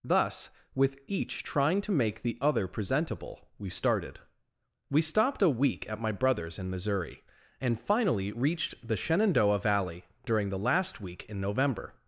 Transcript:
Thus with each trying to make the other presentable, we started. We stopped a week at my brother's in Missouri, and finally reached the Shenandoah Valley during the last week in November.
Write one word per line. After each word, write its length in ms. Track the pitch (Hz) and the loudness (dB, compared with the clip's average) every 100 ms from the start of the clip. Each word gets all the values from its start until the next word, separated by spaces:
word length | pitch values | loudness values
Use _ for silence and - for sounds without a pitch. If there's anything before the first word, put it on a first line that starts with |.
Thus 460 | 123 185 101 - - - _ | 2 2 2 -2 -10 -16 _
with 280 | 131 135 - - | 2 2 2 -4
each 360 | 196 139 - | -2 -2 -4
trying 380 | - 151 143 190 | -2 0 2 2
to 100 | 202 | 2
make 300 | 165 110 - | 2 2 0
the 160 | 120 113 | -4 0
other 260 | 143 127 92 | 0 2 -2
presentable, 840 | - 95 135 165 101 60 53 - - | -2 0 0 0 -6 -8 -12 -16 -8
we 120 | 98 | -4
started. 500 | - 127 107 76 - - _ _ _ _ _ _ | 0 2 0 -2 -12 -20 _ _ _ _ _ _
We 120 | 143 | 2
stopped 400 | 160 - 247 277 | 4 2 0 2
a 80 | 185 | 0
week 400 | 117 135 90 - | 4 0 0 -8
at 100 | 107 | -4
my 120 | 113 | -2
brother's 460 | 101 131 117 82 - | 2 2 2 -2 -4
in 120 | 92 | -4
Missouri, 540 | 92 101 101 78 - _ _ _ _ | -2 0 0 -2 -10 _ _ _ _
and 200 | 127 117 | -2 -2
finally 520 | - 220 214 104 98 | 0 2 2 0 -2
reached 580 | 117 139 170 - - 113 | 0 0 0 -6 -6 -4
the 100 | 110 | -4
Shenandoah 600 | - 165 220 127 104 101 | 0 2 2 4 2 2
Valley 460 | 107 104 90 85 - _ | 2 0 -2 -6 -14 _
during 240 | - 110 101 | -2 0 0
the 100 | 98 | -2
last 420 | 110 160 - - | 0 0 -2 -4
week 280 | 95 90 - | -8 -10 -8
in 120 | 101 | -4
November. 540 | 98 107 139 98 - - | -2 0 0 -2 -8 -16